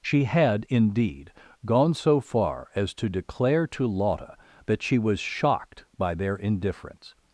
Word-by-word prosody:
She 145 -1 +2
had, 135 -7 +3
indeed, 110 - +1 0.3
gone 130 +8 +4
so 150 -1 +3
far 125 - -2
as 100 -1 -2
to 115 - -3
declare 125 - 0
to 130 - -2
Lotta 100 -2 -2 0.3
that 110 0 0
she 130 - +2
was 110 -3 0
shocked - - -1
by 90 -3 -1
their 95 +3 -3
indifference. 100 -1 -5
110 Hz, 145 wpm, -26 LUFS, 100-135 Hz, 0.3 s, gone